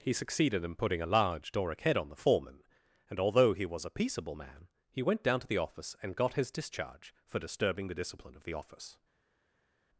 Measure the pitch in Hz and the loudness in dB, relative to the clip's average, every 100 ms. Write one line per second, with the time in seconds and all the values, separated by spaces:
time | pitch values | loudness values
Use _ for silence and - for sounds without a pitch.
0 | - 120 - - 151 101 85 85 110 87 | -2 -2 -2 0 2 2 -2 -2 0 0
1 | 82 110 98 82 - 107 90 78 160 120 | 4 4 4 0 -4 -2 -2 0 0 0
2 | 73 73 147 98 67 67 _ _ _ _ | -2 2 4 4 2 -18 _ _ _ _
3 | _ 92 98 107 123 92 92 82 82 - | _ 0 4 6 6 4 -2 -4 -8 -2
4 | 247 - 78 76 71 71 85 _ _ - | -2 -2 -6 -8 -12 -16 -20 _ _ -2
5 | 131 220 127 127 - 101 80 - - - | 0 2 2 0 0 0 0 -6 -14 -8
6 | 98 92 123 - 131 - - - 71 64 | -8 0 0 0 -2 -6 -8 -8 -8 -10
7 | - _ _ 107 - - 101 92 98 87 | -20 _ _ -6 -6 0 0 0 -4 -4
8 | 90 69 78 - - 78 - - - - | -6 -8 -16 -14 -8 -8 -10 -18 -18 -18
9 | _ _ _ _ _ _ _ _ _ | _ _ _ _ _ _ _ _ _